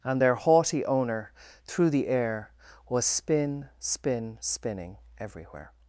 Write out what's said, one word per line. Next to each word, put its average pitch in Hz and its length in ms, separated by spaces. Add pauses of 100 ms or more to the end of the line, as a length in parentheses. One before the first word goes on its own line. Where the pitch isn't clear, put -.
And 131 180
their 127 140
haughty 160 520
owner, 117 460 (320)
through 170 260
the 143 180
air, 113 440 (360)
Was 123 180
spin, 143 600 (100)
spin, 113 640
spinning 95 580 (200)
everywhere. 80 540 (160)